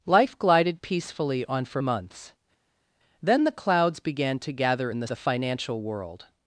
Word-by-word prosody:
Life 235 +9 +6
glided 170 -2 +4
peacefully 155 -7 -3
on 130 -1 -3
for 135 +1 -4
months, 120 -9 -4 0.9
then 250 +9 +5
the 310 - +3
clouds 175 - +2
began 140 -4 -2
to 150 - -7
gather 125 -2 0
in 120 0 -5
the 120 - -5
the 125 - -5
financial 125 -2 -2
world. 100 -5 -9
135 Hz, 160 wpm, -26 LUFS, 125-170 Hz, 0.9 s, Life